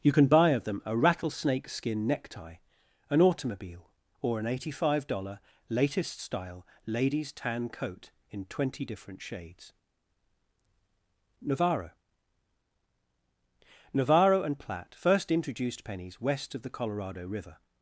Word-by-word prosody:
You 145 - +6
can 145 -1 +7
buy 160 +3 +8
of 125 -5 +1
them 105 -2 -4
a 110 - -3
rattlesnake 155 -2 +2
skin 110 -2 -3
necktie, 80 0 -4 0.5
an 150 +3 +5
automobile 100 - +1 0.3
or 115 -2 0
an 110 - -4
eighty 130 +6 -3
five 150 -1 0
dollar, 100 -4 -5 0.3
latest 140 +9 0
style, 90 -1 -8 0.2
ladies' 135 +6 0
tan 120 -4 -4
coat 90 - -9 0.2
in 100 -2 -9
twenty 135 +5 -3
different 100 -4 -12
shades. 85 -1 -12 1.7
Navarro 145 - 0 2.0
Navarro 175 +8 +6
and 145 -1 -3
Platt 90 -8 -10
first 190 -1 +3
introduced 135 -7 -2
pennies 90 -2 -11
west 140 +2 -2
of 135 - -7
the 130 - -8
Colorado 100 -7 -6
River. 100 0 -9
125 Hz, 125 wpm, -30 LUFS, 100-145 Hz, 2.0 s, buy